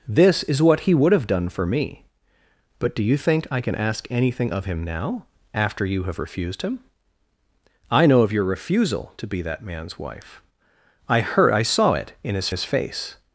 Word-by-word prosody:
This 170 - +5
is 150 0 -1
what 160 -1 +6
he 185 - +3
would 160 +1 +5
have 200 - +4
done 90 -3 -1
for 95 0 -4
me. 85 - -3 0.8
But - - -2
do - - -1
you 125 +7 +2
think 160 +2 0
I 130 -2 -2
can - - -3
ask 110 +1 -3
anything 125 -1 0
of 100 0 -4
him 85 -4 -5
now, 85 - -6 0.3
after 105 -1 -1
you 95 -1 -2
have 90 -3 -7
refused 90 0 -7
him? 245 +7 -4 1.1
I - - +6
know 130 -6 +7
of 110 -3 +2
your 105 -2 +1
refusal 170 - -1
to 115 - -9
be 95 -3 -5
that 80 +1 -7
man's 85 -5 -10
wife. - - -13 0.7
I - - +4
heard - - +4
I - - +3
saw - - +4
it - - -5
in 100 - -4
his 95 -1 -1
his 95 -1 -3
face. - - -4
110 Hz, 200 wpm, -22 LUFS, 95-150 Hz, 1.1 s, know